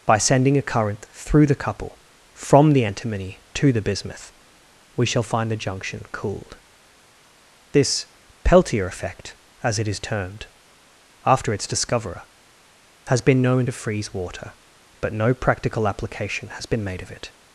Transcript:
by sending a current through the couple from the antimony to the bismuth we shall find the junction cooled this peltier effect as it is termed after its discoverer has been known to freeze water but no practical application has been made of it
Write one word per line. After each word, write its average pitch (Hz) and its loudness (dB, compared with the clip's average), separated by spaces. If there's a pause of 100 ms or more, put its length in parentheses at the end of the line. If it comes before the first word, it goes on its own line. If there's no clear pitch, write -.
by 110 6
sending 135 4
a 135 0
current 104 -2
through - 4
the 143 0
couple - -8 (340)
from 151 6
the 131 4
antimony 98 -6 (140)
to 143 4
the 113 0
bismuth - -6 (640)
we 127 2
shall 117 0
find 113 -2
the 110 -2
junction 107 -8
cooled - -10 (1120)
this - 2 (380)
peltier 151 4
effect - -12 (300)
as 113 -2
it 107 -2
is 98 -4
termed 101 -8 (800)
after 123 2
its 101 -4
discoverer - -6 (800)
has 123 2
been 131 4
known 127 2
to 123 -2
freeze 104 -6
water - -10 (440)
but 95 -4
no 110 2
practical 117 0
application - -6
has - -14
been 113 -4
made 92 -8
of 92 -16
it - -18 (240)